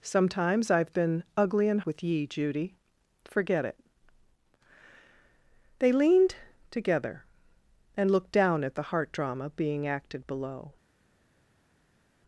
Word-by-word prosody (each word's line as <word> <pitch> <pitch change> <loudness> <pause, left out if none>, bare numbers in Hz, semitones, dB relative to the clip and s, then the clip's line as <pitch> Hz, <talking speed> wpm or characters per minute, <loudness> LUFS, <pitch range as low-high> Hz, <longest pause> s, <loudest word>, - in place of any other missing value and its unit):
Sometimes 190 +3 +1
I've 165 -1 +3
been 165 -1 0
ugly 205 +1 +3
and 210 0 +1
with 155 +2 -6
ye, 165 -4 -1
Judy. 150 +5 -4 0.5
Forget - - 0
it." - - -7 2.0
They 250 -1 +5
leaned 360 +8 +6 0.3
together, 190 - -2 0.7
and 195 -1 +2
looked 190 -1 +2
down 180 -7 +4
at 130 0 -5
the 150 - -4
heart 160 -1 -3
drama 140 -1 -5
being 150 -2 -3
acted 140 -1 -6
below. 135 +1 -8
170 Hz, 110 wpm, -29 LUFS, 145-200 Hz, 2.0 s, leaned